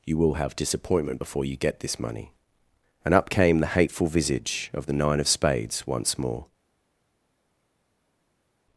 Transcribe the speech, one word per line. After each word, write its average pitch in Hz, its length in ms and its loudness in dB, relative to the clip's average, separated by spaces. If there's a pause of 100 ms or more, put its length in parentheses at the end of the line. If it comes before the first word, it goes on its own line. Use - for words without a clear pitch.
"You 80 120 0
will 78 180 4
have 69 220 -4
disappointment 73 640 -2
before 69 260 -6
you 67 120 -4
get 78 220 -2
this - 200 -8
money," 57 340 -8 (680)
and 80 120 4
up 95 160 4
came 85 300 4
the 76 160 -2
hateful 87 320 2
visage 73 680 -2
of - 140 -6
the 71 60 -2
nine 73 280 2
of 71 60 0
spades 58 600 0
once 62 300 -4
more. 62 300 -6 (2250)